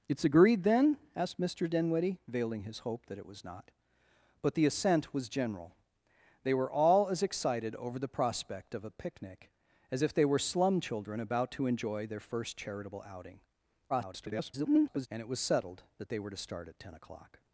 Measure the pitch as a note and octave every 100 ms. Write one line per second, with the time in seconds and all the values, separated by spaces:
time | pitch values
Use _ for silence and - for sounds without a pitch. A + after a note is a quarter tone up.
0 | - C#3+ D3+ D3 G#3 A3+ F#3 A#3 D4 D4
1 | - - F3+ - F3 - E3+ E3 E3 E3
2 | F3+ F#3 - A#2+ A#2 A2 G2 G#2+ A#2+ A#2
3 | _ G2+ F2+ G2+ F#2 F#2 - _ _ _
4 | _ _ _ _ D3 - D3 - G3+ E3
5 | - C#3+ A#2+ C#3 A#2+ G2 E2+ _ _ _
6 | _ _ _ _ C3 C3 C3 C#3+ D#3 F#3+
7 | G3 F3+ G3 - D3 A#2+ A2 - B2 B2+
8 | C3 - B2 - - F#2+ - A2 G#2+ -
9 | F3 - G2 - - _ _ _ _ C3
10 | D3 - D3 C#3 - - F#3+ F#3+ - A2
11 | G2+ G#2+ A2 A#2+ B2+ - C3 A#2+ A2+ G#2
12 | G#2+ G#2 - A#2 A2+ - - G2+ G2+ G2+
13 | G2+ F#2+ F2+ F#2+ _ _ _ _ _ B2+
14 | F#2+ - - G3+ - C3+ D3+ D4+ D4+ C#3+
15 | B2+ A2+ A2+ B2+ - D3 F#2+ F#2 _ _
16 | G#2 G#2+ G2+ F#2+ - F2+ E2+ - F#2+ D#2
17 | - D#2+ D#2+ - _